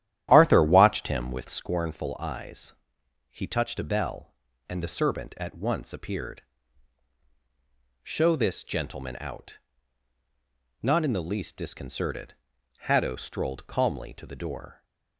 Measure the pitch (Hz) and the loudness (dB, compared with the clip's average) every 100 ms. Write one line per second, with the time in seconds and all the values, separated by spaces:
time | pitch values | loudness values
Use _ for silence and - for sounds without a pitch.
0 | _ _ - 131 165 98 78 90 107 - | _ _ 8 8 10 8 8 8 8 4
1 | - 65 62 64 - - - 87 82 - | -4 -4 -2 -6 -2 -4 -2 -2 -2 -4
2 | 71 - 82 62 - - - _ _ _ | -6 -4 -6 -6 -10 -10 -12 _ _ _
3 | _ _ _ - 95 120 120 - 76 104 | _ _ _ -8 -2 0 0 -4 -2 0
4 | 78 50 - _ _ _ - 92 82 - | -2 -4 -14 _ _ _ -8 -4 -2 0
5 | 151 76 58 - 87 85 104 90 - 85 | 0 -2 -8 -8 -10 -6 -4 -4 -6 -10
6 | - 95 60 - _ _ _ _ _ _ | -6 -6 -6 -12 _ _ _ _ _ _
7 | _ _ _ _ _ _ _ _ _ _ | _ _ _ _ _ _ _ _ _ _
8 | - - 165 156 107 - - 87 76 71 | -10 2 2 4 2 0 -2 -4 -4 -6
9 | 65 62 71 58 - - _ _ _ _ | -8 -8 -8 -10 -14 -20 _ _ _ _
10 | _ _ _ _ _ _ _ _ 120 165 | _ _ _ _ _ _ _ _ 0 2
11 | 156 101 82 104 90 - 82 - 67 - | 2 0 0 -2 -4 -4 -6 -6 -8 -4
12 | 85 60 53 - _ _ _ _ - 139 | -2 -4 -10 -18 _ _ _ _ 0 0
13 | 76 62 - - 71 65 - - 123 67 | 0 -4 -6 -4 -4 -4 -6 -2 0 -2
14 | 57 - 67 69 82 67 50 - _ _ | -10 -14 -14 -8 -6 -8 -10 -20 _ _
15 | _ | _